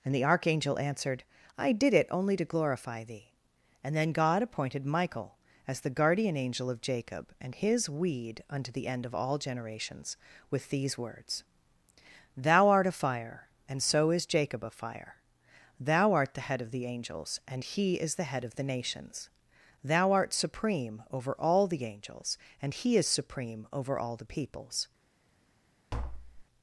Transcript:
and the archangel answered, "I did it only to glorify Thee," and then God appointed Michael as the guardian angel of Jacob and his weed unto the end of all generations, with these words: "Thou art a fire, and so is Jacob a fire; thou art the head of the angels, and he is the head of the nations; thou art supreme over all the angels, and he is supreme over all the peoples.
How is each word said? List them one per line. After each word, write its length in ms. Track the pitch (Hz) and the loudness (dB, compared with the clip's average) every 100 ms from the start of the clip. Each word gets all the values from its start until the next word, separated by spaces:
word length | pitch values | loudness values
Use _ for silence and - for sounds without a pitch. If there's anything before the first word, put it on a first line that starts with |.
and 120 | 131 | 0
the 80 | 135 | 2
archangel 560 | 139 175 170 156 143 - | 4 4 4 2 0 -2
answered, 440 | 143 139 139 127 - _ - - | -2 -4 -4 -6 -10 _ -20 -2
"I 140 | 277 | 0
did 220 | 214 277 | 4 6
it 140 | 185 - | 6 6
only 260 | 180 196 190 | 0 0 0
to 80 | |
glorify 580 | 160 165 156 127 - 113 | 0 0 0 -2 -6 -12
Thee," 300 | 113 110 _ _ _ _ _ _ | -12 -16 _ _ _ _ _ _
and 120 | 131 | -2
then 180 | 156 160 | 0 2
God 280 | 156 160 180 | 4 4 4
appointed 440 | 240 - 131 143 | 0 -2 -4 -4
Michael 520 | 135 160 180 - 98 _ _ _ - | -2 0 -2 -4 -10 _ _ _ -8
as 140 | 135 | -4
the 80 | 143 | -4
guardian 460 | 127 156 180 220 | 4 4 4 2
angel 340 | 147 127 120 127 | 0 -2 -2 -4
of 120 | 120 | -4
Jacob 520 | - 120 - 87 - _ | -2 -4 -4 -12 -12 _
and 140 | 131 | -14
his 340 | - 208 240 180 | -2 0 2 0
weed 540 | 143 180 127 117 113 - | -2 -2 -2 -8 -12 -8
unto 220 | 143 123 | -6 -6
the 160 | 123 123 | -6 -4
end 180 | 127 | -4
of 100 | 120 | -4
all 220 | 101 127 147 | -2 -2 -2
generations, 800 | 139 123 113 110 - - - - - - _ | -2 -6 -8 -8 -10 -10 -12 -14 -18 -20 _
with 200 | 135 - | -4 -2
these 280 | 139 135 - | -2 -2 -4
words: 460 | 117 107 - - _ _ _ _ _ _ - - _ | -8 -10 -8 -8 _ _ _ _ _ _ -20 -20 _
"Thou 320 | - 135 170 202 | -2 6 8 8
art 180 | 196 185 | 6 4
a 40 | |
fire, 580 | - 139 123 117 - - _ - | 0 -2 -2 -8 -16 -20 _ -10
and 120 | 135 | -2
so 300 | - 151 156 | 2 4 4
is 140 | 170 | 2
Jacob 380 | - 170 147 117 | 2 0 2 -4
a 80 | 110 | -8
fire; 460 | - 113 117 - - _ _ _ - - _ | -10 -12 -10 -16 -20 _ _ _ -20 -20 _
thou 340 | 131 160 214 | 2 4 6
art 200 | 170 135 | 4 2
the 140 | - 123 | -4 -4
head 140 | 131 | -4
of 100 | 110 | -4
the 140 | 123 | -6
angels, 540 | 123 120 117 80 78 - - | -4 -6 -8 -8 -8 -10 -8
and 160 | 127 | -8
he 360 | - - 196 180 | -4 0 0 0
is 160 | 160 | -2
the 100 | - | -2
head 180 | 147 131 | -4 -4
of 120 | 120 | -6
the 80 | - | -6
nations; 680 | 139 127 - - 67 - - _ _ _ _ _ | -4 -2 -4 -8 -12 -14 -16 _ _ _ _ _
thou 280 | 135 165 190 | 0 4 6
art 220 | 196 - | 4 4
supreme 720 | - 170 - 220 180 117 107 - | 0 -2 -2 0 0 -4 -10 -8
over 240 | 135 127 | -6 -4
all 320 | - 156 185 202 | 0 4 4 4
the 180 | 165 | 0
angels, 540 | 117 104 - - - - - _ | -6 -10 -16 -10 -8 -8 -10 _
and 140 | 139 | -6
he 240 | - 247 226 | -2 2 4
is 100 | 151 | 4
supreme 600 | - - - 120 110 107 | 0 -2 -8 -8 -10 -8
over 280 | 139 127 139 | -6 -2 -2
all 180 | 117 117 | -2 -6
the 80 | |
peoples. 640 | 110 - 135 - - - - _ _ _ _ _ _ _ _ _ _ - - - - - - _ | -8 -8 -6 -10 -8 -6 -8 _ _ _ _ _ _ _ _ _ _ -4 -4 -8 -12 -18 -20 _